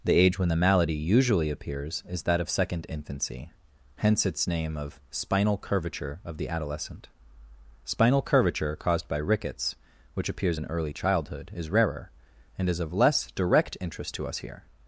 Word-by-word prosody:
The - - +4
age 90 +1 +6
when 90 -2 +2
the 85 - +2
malady 85 -2 +4
usually 90 - +3
appears 75 +4 -5
is 90 -1 -5
that 85 0 +2
of 85 - -5
second 85 -2 -1
infancy, 70 -1 -6 0.5
hence 105 -1 +4
its 95 - 0
name 80 -2 -2
of 70 -1 -8
spinal 100 +1 +1
curvature 85 -7 -3
of 85 -2 -8
the - - -4
adolescent; 75 -3 -5 0.8
spinal 130 +4 +4
curvature 75 0 +2
caused - - -1
by 75 - -2
rickets, 75 - -1 0.4
which - - -2
appears 85 -4 -1
in 75 - -5
early 80 -2 -3
childhood, - - -2
is 85 -2 -6
rarer, - - +1 0.4
and 95 -1 0
is 90 -1 0
of 85 -1 -4
less 135 +10 +4
direct 90 -2 +3
interest 85 -3 -6
to - - -4
us - - -4
here. - - -11
85 Hz, 170 wpm, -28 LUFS, 75-95 Hz, 0.8 s, age